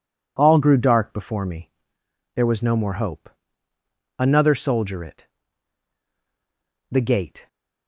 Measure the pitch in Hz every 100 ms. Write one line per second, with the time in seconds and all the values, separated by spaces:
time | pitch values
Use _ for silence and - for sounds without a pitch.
0 | _ _ _ - 151 160 143 135 127 117
1 | 104 104 - 107 95 82 - _ _ _
2 | _ _ _ - 120 113 120 117 104 92
3 | 104 76 - _ _ _ _ _ _ _
4 | _ - 131 147 151 143 - 117 98 92
5 | 80 - _ _ _ _ _ _ _ _
6 | _ _ _ _ _ _ _ _ _ 131
7 | 120 113 85 - _ _ _ _